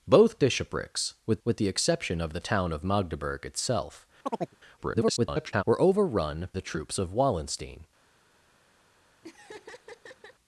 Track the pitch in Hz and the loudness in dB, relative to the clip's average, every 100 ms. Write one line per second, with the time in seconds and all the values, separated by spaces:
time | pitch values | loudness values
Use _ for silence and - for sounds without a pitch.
0 | - 143 226 - 135 - - - - - | 8 8 8 6 2 2 -4 -6 -6 -6
1 | - - - 107 120 113 101 - - 185 | -6 -8 -2 0 0 0 0 2 0 0
2 | - 85 82 82 - 107 90 78 90 101 | -2 -2 -4 -6 -2 0 0 -2 0 0
3 | 90 78 71 69 64 - - 117 - - | 0 -4 -6 -6 -8 -6 -2 -2 -4 -14
4 | _ - 269 240 175 _ - - - - | _ -10 -8 -6 -8 _ -20 -8 -4 0
5 | - - 113 147 - 107 95 110 170 196 | 0 0 -2 -2 -2 -2 2 4 4 4
6 | 196 101 76 76 90 92 - 82 73 - | 2 2 0 -4 -6 -8 -6 -8 -4 -4
7 | 87 104 135 87 71 - 65 62 82 _ | -2 0 2 0 -4 -8 -10 -14 -20 _
8 | _ _ _ _ _ _ _ _ _ _ | _ _ _ _ _ _ _ _ _ _
9 | _ _ - - 880 427 - 480 - 466 | _ _ -20 -20 -18 -18 -16 -20 -20 -20
10 | - 539 392 _ | -20 -20 -20 _